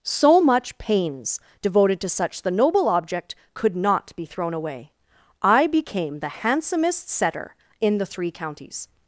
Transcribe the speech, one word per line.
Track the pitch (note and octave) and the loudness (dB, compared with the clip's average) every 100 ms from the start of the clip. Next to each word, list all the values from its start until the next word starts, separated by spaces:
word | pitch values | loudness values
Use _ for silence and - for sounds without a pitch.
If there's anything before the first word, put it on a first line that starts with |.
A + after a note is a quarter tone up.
So | - - D4 F4 | -8 2 6 6
much | D#4 B3 - - | 6 2 0 -12
pains | - G#3 E3+ C3+ A2+ - _ _ | -2 0 0 -6 -10 -12 _ _
devoted | G3+ F#3+ G3 F#3+ | 0 4 4 2
to | F#3 | -4
such | - F3 - | -4 -4 -4
the | F#3 | -4
noble | F#3 C#4 G4 C4+ | 2 4 4 2
object | F3 E3 F3 - - _ | 0 -2 -8 -8 -20 _
could | - A3 | -2 -2
not | F3+ G3+ G3 - | 0 0 0 -2
be | - | -14
thrown | E3+ - E3+ | -12 -6 -6
away. | E3 D#3 C3+ D3+ _ _ _ _ _ | -4 -6 -10 -16 _ _ _ _ _
I | G3 A#3 D#4+ | 4 4 4
became | D#4+ D#4 G3 D#3 D3 | 0 -2 -4 -4 -6
the | D3 | -10
handsomest | - A3 C#4+ D#4 E4+ E4 F4 - | -4 -2 -2 -2 -2 -2 -4 -10
setter | - F3 - - _ _ _ | -4 -2 -4 -14 _ _ _
in | G#3+ G#3 | 0 0
the | |
three | F#3+ - F3 | -4 -6 -8
counties. | - D#3+ D3 C#3 - - _ | -6 -10 -10 -14 -16 -16 _